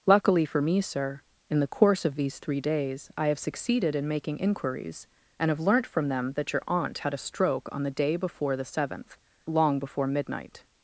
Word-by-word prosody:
Luckily 195 Hz, -4 st, +7 dB
for 150 Hz, 0 st, 0 dB
me, 175 Hz, +6 st, +3 dB
sir, 140 Hz, -6 st, -4 dB, 0.3 s
in 150 Hz, -, +2 dB
the 140 Hz, -, +2 dB
course 200 Hz, +4 st, +5 dB
of 150 Hz, -4 st, +1 dB
these 140 Hz, -2 st, -3 dB
three 140 Hz, -2 st, -2 dB
days 140 Hz, -2 st, -2 dB
I 155 Hz, -, 0 dB
have 150 Hz, -1 st, +2 dB
succeeded 195 Hz, -, 0 dB
in 145 Hz, 0 st, -1 dB
making 150 Hz, 0 st, -3 dB
inquiries 135 Hz, -, -2 dB, 0.3 s
and 160 Hz, 0 st, +2 dB
have 155 Hz, 0 st, 0 dB
learnt 210 Hz, +9 st, +4 dB
from 160 Hz, -, -1 dB
them 130 Hz, -1 st, -1 dB
that 150 Hz, +1 st, -3 dB
your -, -, 0 dB
aunt 175 Hz, -1 st, -1 dB
had 145 Hz, -, -2 dB
a 140 Hz, -, -5 dB
stroke 185 Hz, -, 0 dB
on 140 Hz, -, -3 dB
the 140 Hz, -, -1 dB
day 145 Hz, +3 st, +1 dB
before 170 Hz, -6 st, -2 dB
the 135 Hz, 0 st, -5 dB
seventh 145 Hz, +1 st, -5 dB, 0.3 s
long 160 Hz, -3 st, +4 dB
before 135 Hz, 0 st, -3 dB
midnight. 145 Hz, +1 st, -4 dB
150 Hz, 205 wpm, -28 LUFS, 140-165 Hz, 0.3 s, Luckily